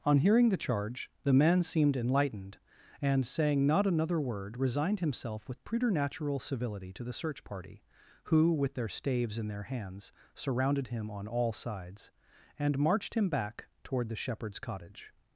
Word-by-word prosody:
On 145 0 +6
hearing 220 - +6
the 190 - +2
charge, 120 -1 -3
the 140 - +3
man 160 +7 +7
seemed 150 -5 +3
enlightened, 120 -6 0 0.5
and, 135 -2 +3
saying 140 +1 +2
not 195 +8 +4
another 165 -2 +2
word, 115 -5 -5
resigned 145 - +1
himself 120 - -3
with 125 0 -9
preternatural 150 - 0
civility 110 -9 -4
to 120 - -8
the 125 +1 -6
search 145 0 -4
party, 95 -2 -11 0.4
who, 160 +1 +5
with 140 -4 0
their 120 -4 -3
staves 120 0 -1
in 110 -2 -3
their 105 -1 -6
hands, 100 -6 -7 0.2
surrounded 135 0 0
him 110 -2 -5
on 100 0 -7
all 120 0 0
sides, 100 -3 -6 0.5
and 145 -1 0
marched 180 +6 +2
him 210 -4 +2
back 115 -8 -3 0.2
toward 125 -4 -2
the 115 - -4
shepherd's 110 -2 -4
cottage. 105 -11 -10
130 Hz, 165 wpm, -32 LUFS, 110-150 Hz, 0.5 s, man